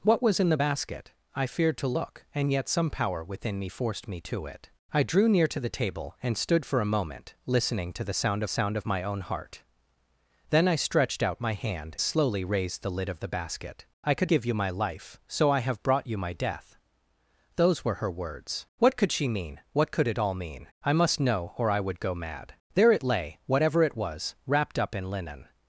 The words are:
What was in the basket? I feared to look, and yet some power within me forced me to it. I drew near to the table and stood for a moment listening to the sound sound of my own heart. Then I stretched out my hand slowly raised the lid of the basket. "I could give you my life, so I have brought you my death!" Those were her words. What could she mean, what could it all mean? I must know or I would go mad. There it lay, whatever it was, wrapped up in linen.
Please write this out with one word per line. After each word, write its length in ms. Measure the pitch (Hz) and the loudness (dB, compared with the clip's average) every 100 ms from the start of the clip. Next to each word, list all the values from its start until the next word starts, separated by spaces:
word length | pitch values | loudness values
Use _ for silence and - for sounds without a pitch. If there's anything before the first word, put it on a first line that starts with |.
What 200 | 202 226 | 4 4
was 160 | 240 196 | 4 4
in 100 | 180 | 4
the 80 | |
basket? 560 | 151 147 143 - - - _ _ | 4 2 0 -6 -10 -12 _ _
I 120 | - 131 | -4 -4
feared 300 | - 165 - | 2 0 2
to 100 | 135 | -2
look, 360 | 139 - - _ | -2 -4 -12 _
and 200 | 147 143 | -2 0
yet 160 | 135 - | 0 0
some 200 | - 165 | 0 0
power 320 | - 110 87 | 0 -2 -2
within 380 | 85 98 113 98 | -6 -6 -4 -4
me 80 | 95 | -6
forced 400 | - 120 104 - | -4 -4 -4 -8
me 140 | 90 | -10
to 260 | - 107 73 | -6 -6 -6
it. 240 | - - _ _ | -12 -20 _ _
I 100 | 151 | -2
drew 240 | 123 180 226 | 2 4 6
near 220 | 196 160 | 4 2
to 100 | 156 | 0
the 100 | 120 | -6
table 460 | - 110 85 71 - | -2 -4 -4 -10 -6
and 140 | 123 110 | -4 -4
stood 280 | - 170 | 2 0
for 140 | 143 131 | 2 0
a 160 | 104 | 2
moment 400 | 107 85 69 - - - | 0 -2 -8 -16 -14 0
listening 460 | 123 - 110 87 | 0 2 -2 -4
to 120 | - | -6
the 80 | 98 | -6
sound 320 | - 113 101 104 | -2 0 0 -2
sound 320 | - 104 107 | -2 -2 -2
of 80 | |
my 180 | 107 95 | -2 -2
own 160 | 95 101 | -2 -6
heart. 440 | 90 80 - - _ _ _ _ _ _ _ _ _ | -4 -6 -6 -20 _ _ _ _ _ _ _ _ _
Then 200 | 151 180 | 2 4
I 80 | 160 | 0
stretched 440 | - 160 131 - | 2 2 2 0
out 200 | 101 85 | -2 0
my 100 | 117 | -4
hand 460 | 101 120 85 78 78 | -2 -4 -6 -8 -6
slowly 460 | - 156 139 101 | -2 2 2 0
raised 380 | 92 101 92 - | 0 0 -2 -4
the 100 | 101 | -4
lid 160 | 92 95 | -2 -4
of 100 | 87 | -6
the 160 | 90 | -6
basket. 520 | 90 80 - - - - _ | -6 -6 -8 -10 -14 -20 _
"I 100 | - | -2
could 160 | 139 175 | 0 2
give 180 | 160 113 | 2 2
you 80 | |
my 160 | 107 98 | 0 -2
life, 480 | 92 104 90 - - _ | -2 -4 -4 -14 -20 _
so 240 | - 151 | 2 2
I 80 | 139 | 4
have 240 | 120 117 | 0 -2
brought 240 | - 135 127 | 2 2 0
you 100 | 104 | -4
my 180 | 90 | -4
death!" 420 | 87 120 - - _ _ _ _ _ _ _ _ - | -2 -4 -4 -12 _ _ _ _ _ _ _ _ 2
Those 280 | 175 170 | 2 4
were 120 | 120 101 | -2 -2
her 160 | 104 | -4
words. 540 | 87 85 71 - - - _ | -4 -8 -10 -10 -10 -12 _
What 180 | 247 - | 4 4
could 140 | - | 0
she 160 | - 139 | 0 -2
mean, 340 | 107 82 73 _ | -2 -6 -12 _
what 180 | 143 156 | 0 0
could 160 | - 120 | 2 0
it 140 | 107 | 2
all 160 | 104 92 | 0 -2
mean? 320 | 85 71 - _ | -6 -10 -16 _
I 80 | 143 | 0
must 260 | 156 170 - | 2 2 2
know 360 | 135 101 101 - | 2 0 -2 -2
or 100 | 117 | 0
I 120 | 104 | 2
would 180 | 98 90 | 0 -2
go 160 | 101 | -4
mad. 400 | 90 82 76 - - _ - | -4 -6 -10 -14 -20 _ 4
There 160 | 226 | 6
it 100 | 208 | 6
lay, 380 | 127 104 76 - - | 2 0 -2 -10 0
whatever 360 | 131 156 156 | 2 4 4
it 140 | 156 117 | 2 2
was, 400 | 92 78 - - - | -4 -4 -10 -10 0
wrapped 320 | 143 147 - | 0 0 -2
up 160 | 104 | -2
in 160 | 101 95 | -2 -4
linen. 380 | 98 82 71 - _ | -4 -6 -12 -18 _